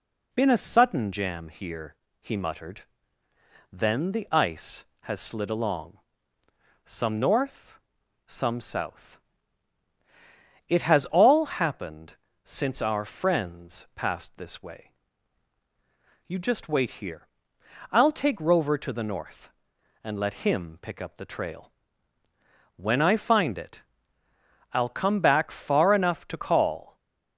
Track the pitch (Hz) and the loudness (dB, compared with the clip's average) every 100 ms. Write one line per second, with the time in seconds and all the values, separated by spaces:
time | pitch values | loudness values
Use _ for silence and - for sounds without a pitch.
0 | _ _ _ - 269 240 - 233 247 143 | _ _ _ 2 4 4 4 4 4 2
1 | 104 98 95 85 82 - 92 82 78 _ | -2 -2 -4 -4 -12 -10 -8 -8 -12 _
2 | _ _ - 107 87 - 82 104 - _ | _ _ -6 -4 -4 -6 -12 -14 -20 _
3 | _ _ _ _ _ - _ 92 110 117 | _ _ _ _ _ -20 _ -2 0 2
4 | 180 208 - 160 98 80 - - - _ | -2 -4 0 2 2 -2 -14 -16 -18 _
5 | - 104 - 110 101 110 113 87 80 - | -8 -8 -6 -6 -4 -2 -2 -4 -8 -20
6 | _ _ _ _ _ _ _ _ - - | _ _ _ _ _ _ _ _ -16 -4
7 | 113 110 131 226 269 - - - _ _ | -2 0 2 2 0 -8 -20 -20 _ _
8 | _ _ _ - 127 120 - 95 82 - | _ _ _ -4 -2 -2 -4 -4 -6 -12
9 | - - _ _ _ _ _ _ _ _ | -20 -20 _ _ _ _ _ _ _ _
10 | _ _ - _ _ _ _ 170 160 151 | _ _ -20 _ _ _ _ 0 6 4
11 | - 170 226 302 311 - 170 - 85 78 | 4 6 8 6 2 -2 -2 -2 -10 -10
12 | 82 - _ _ - - 139 127 110 107 | -18 -20 _ _ -12 -4 -4 -2 -2 -2
13 | 107 - 190 156 90 87 87 - - - | -4 -2 0 0 -2 -10 -16 -18 -18 -4
14 | 110 85 - - 87 - 90 82 _ _ | -4 -4 -8 -14 -12 -12 -14 -16 _ _
15 | _ _ _ _ _ _ _ _ _ _ | _ _ _ _ _ _ _ _ _ _
16 | _ _ _ 180 208 240 - 151 123 - | _ _ _ -4 -2 -4 0 0 0 -4
17 | 95 78 _ _ _ _ _ - - 208 | -10 -10 _ _ _ _ _ -20 0 4
18 | 294 302 285 220 156 175 147 147 - 113 | 4 2 -2 0 2 2 2 -2 -2 -4
19 | 107 92 - - - _ _ _ _ _ | -4 -4 -6 -18 -20 _ _ _ _ _
20 | 110 104 101 - 214 117 82 82 - - | -8 -2 -4 0 0 0 -4 -12 -14 -10
21 | 90 _ 98 - 90 80 - _ _ _ | -12 _ -14 -6 -6 -8 -18 _ _ _
22 | _ _ _ _ _ _ _ - 95 127 | _ _ _ _ _ _ _ -6 0 2
23 | 160 214 - 220 156 85 87 - _ _ | 2 0 2 2 2 -4 -10 -18 _ _
24 | _ _ _ _ _ _ _ 127 123 - | _ _ _ _ _ _ _ -2 -2 0
25 | 190 208 160 143 156 - - 143 180 208 | 0 4 4 4 0 -12 0 4 6 4
26 | 180 170 - 156 - 165 92 78 - _ | 2 -2 -8 -10 2 2 4 0 -12 _
27 | _ _ _ | _ _ _